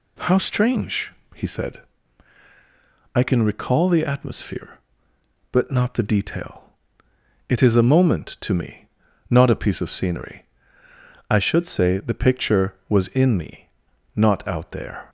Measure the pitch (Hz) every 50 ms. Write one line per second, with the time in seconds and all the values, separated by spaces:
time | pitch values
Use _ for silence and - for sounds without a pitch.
0 | _ _ _ - - - 185 190 - - - - 208 247 262 220 85 - - -
1 | - - - _ _ _ - - - 90 - - - 65 - - - _ _ _
2 | _ _ _ _ _ _ _ _ _ _ _ _ _ _ _ _ _ _ _ _
3 | _ _ _ 117 123 - 127 120 110 107 - - - - 127 143 175 185 180 165
4 | 151 143 139 139 - 143 - - - - - - - - - _ _ _ _ _
5 | _ _ _ _ _ _ _ _ _ _ - 127 - - 131 123 123 123 _ -
6 | 104 104 110 101 95 - - 92 - - - - _ _ _ _ _ _ _ _
7 | _ _ _ _ _ _ _ _ _ - 131 - 135 120 113 120 117 120 143 170
8 | 185 170 110 78 - - - _ - - 98 87 - - - - _ _ _ _
9 | _ _ _ _ _ _ 120 123 127 120 110 - - 104 92 - 90 - - -
10 | - 90 85 67 - - - - _ _ _ _ _ _ _ _ _ - - -
11 | - - - - _ _ 110 104 - - - 170 175 - - - 92 90 92 98
12 | - 123 110 _ - 131 127 - - - 110 95 95 92 - _ _ _ 107 101
13 | 92 - - 131 131 131 113 90 78 - - - _ _ _ _ _ _ _ _
14 | _ _ _ 104 110 110 101 - - 101 92 80 82 _ - 78 - - - -
15 | - -